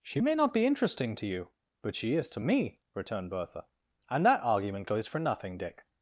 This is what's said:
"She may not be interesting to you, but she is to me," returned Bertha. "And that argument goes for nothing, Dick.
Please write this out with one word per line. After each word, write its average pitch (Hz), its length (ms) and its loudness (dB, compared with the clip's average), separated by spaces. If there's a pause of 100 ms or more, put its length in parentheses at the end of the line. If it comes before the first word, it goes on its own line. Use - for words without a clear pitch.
"She - 160 -4
may 294 140 4
not 311 180 4
be 226 140 4
interesting 214 520 2
to 107 100 -4
you, 92 220 -4 (320)
but 104 120 -4
she 117 220 0
is 151 140 0
to - 100 -6
me," 151 400 0 (160)
returned 95 360 -6
Bertha. 90 360 -6 (420)
"And 147 160 0
that 247 200 4
argument 98 420 0
goes 107 220 -2
for - 100 -6
nothing, 104 400 -4
Dick. 90 280 -10 (160)